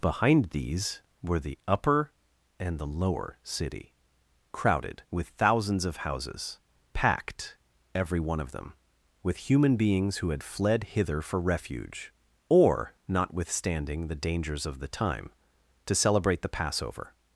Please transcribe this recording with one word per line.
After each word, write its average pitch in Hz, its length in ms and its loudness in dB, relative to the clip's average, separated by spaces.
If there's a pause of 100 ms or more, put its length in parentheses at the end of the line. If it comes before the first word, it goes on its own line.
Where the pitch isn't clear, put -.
Behind 120 440 4
these 78 580 -4 (180)
were 85 180 0
the 69 280 -8
Upper 147 440 2 (480)
and 85 200 -4
the 73 80 -6
Lower 76 560 -2
City, - 500 -8 (580)
crowded 65 600 0
with 85 260 -2
thousands 104 480 2
of 85 120 -4
houses, - 600 -6 (360)
packed, - 640 -2 (380)
every 90 260 0
one 80 200 -2
of 67 120 -6
them, - 220 -12 (480)
with 90 160 0
human 135 400 4
beings 101 400 2
who 87 140 -2
had 71 100 -2
fled 104 440 0
hither 78 360 0
for 92 180 -4
refuge, 73 720 -4 (380)
or, 139 460 6 (120)
notwithstanding 82 1000 -2
the 80 80 -4
dangers 78 500 -2
of 69 140 -6
the 67 80 -8
time, 65 420 -4 (560)
to - 80 -2
celebrate 98 480 4
the - 80 -4
Passover. - 640 -6 (220)